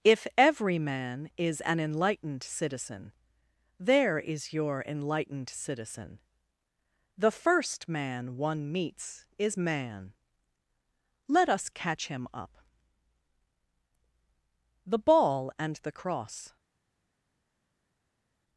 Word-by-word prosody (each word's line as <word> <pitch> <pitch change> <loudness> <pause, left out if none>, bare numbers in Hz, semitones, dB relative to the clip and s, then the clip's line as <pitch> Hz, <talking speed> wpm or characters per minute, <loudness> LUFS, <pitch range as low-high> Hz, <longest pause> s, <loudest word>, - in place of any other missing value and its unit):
If 220 0 +8
every 235 - +6
man 135 0 -5
is 165 -3 -1
an 165 0 +1
enlightened 155 -2 -1
citizen, 125 - -6 0.7
there 255 - +5
is 155 -2 -6
your 150 -4 -2
enlightened 145 -3 -4
citizen. 115 -7 -9 1.0
The 220 - +5
first 335 - +1
man 130 -6 -5
one 150 +1 -3
meets 175 -3 -6
is 210 +1 0
man. 130 - -4 1.1
Let 355 +5 +5
us 195 - +1
catch 160 -3 -4
him 130 -5 -8
up.' - - -13 2.3
The 230 +4 +1
Ball 210 - +5
and 155 -1 -4
the 150 - -6
Cross. 155 - -7
155 Hz, 95 wpm, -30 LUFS, 135-185 Hz, 2.3 s, If